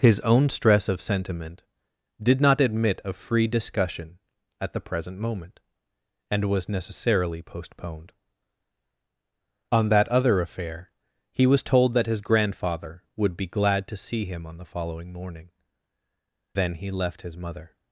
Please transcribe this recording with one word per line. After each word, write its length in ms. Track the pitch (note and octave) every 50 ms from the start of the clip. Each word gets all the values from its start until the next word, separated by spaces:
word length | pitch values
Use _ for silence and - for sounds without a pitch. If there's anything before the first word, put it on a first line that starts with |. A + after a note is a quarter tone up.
His 180 | - A#2 G#2 -
own 280 | - A2+ A#2 B2+ C#3+ C#3+
stress 400 | - - - A2+ G#2 G2+ - -
of 100 | F#2+ -
sentiment 640 | - - G#2 F#2+ F2+ - F2 E2 D#2+ E2 E2+ - _ _ _ _ _ _ _ _ _ _ _ _
did 220 | G#2+ A#2 C3 C3
not 180 | C#3+ C#3+ C3+ C3
admit 420 | C#3 A#2+ G#2+ A2 A2+ G#2+ F#2+ -
of 140 | - G2 F#2
free 300 | - - - A#2 A#2 A2+
discussion 720 | A2+ A2+ A#2 - - - G#2+ F#2 F2 - - E2 D#2+ E2+ _ _ _ _ _ _ _ _ _
at 140 | F#2+ F#2+ -
the 80 | G#2+
present 380 | - - - E2+ D#2+ F2+ F#2+ F#2+
moment, 400 | A2 A#2 A2+ G2 E2 F#2 _ _ _ _ _ _ _ _ _ _ _ _ _ _ _ _
and 180 | G#2 G#2 G2+ G2+
was 180 | G2+ G2 -
necessarily 760 | - G#2 F#2 - - - - - A#2+ A2 F#2+ F2+ E2+ E2 E2 E2
postponed. 680 | - - F2+ E2 - - - - F2 E2 D#2 D#2+ - _ _ _ _ _ _ _ _ _ _ _ _ _ _ _ _ _ _ _ _ _ _ _ _ _ _ _ _ _ _ _ _
On 180 | A#2+ A2+ A2 G#2+
that 180 | G#2 G#2 G#2
other 340 | - A2+ B2+ B2+ C3 G#2 F#2
affair 480 | F2 - - - F2 E2 D#2+ E2+ F2+ _ _ _ _ _ _ _ _ _
he 140 | _ - C3
was 160 | B2+ C#3 C3+
told 320 | - - - B2+ B2+ B2+ A#2
that 140 | B2 A2+
his 120 | A2+ A2+ G#2
grandfather 840 | G2 - A2+ A2 G#2+ G2+ F#2+ - - F2+ E2+ E2 E2+ D#2+ E2 E2+ _ _ _
would 220 | - G#2 G2 F2
be 80 | F2 G2
glad 420 | F2+ - G#2 G2+ G2+ G2 G2 F#2+ -
to 140 | A2 - -
see 220 | - A#2+ A2+ G#2
him 220 | F2 F2+ E2+ E2
on 100 | D#2+ D#2+
the 140 | E2 F2+ -
following 420 | - F2 E2+ E2+ D#2+ E2 E2+ F2+ F2+
morning; 360 | F2+ F2+ F#2 E2+ D#2+ D#2+ E2+ _ _ _ _ _ _ _ _ _ _ _ _ _ _ _ _ _ _ _ _ _
then 220 | G2+ F#2 F2 E2+
he 160 | D#2+ F#2+ G2
left 320 | F#2+ F#2 F#2 F2 - - -
his 120 | F2+ E2
mother. 400 | F2+ F2+ F2 E2 E2 D#2+ - _ _ _ _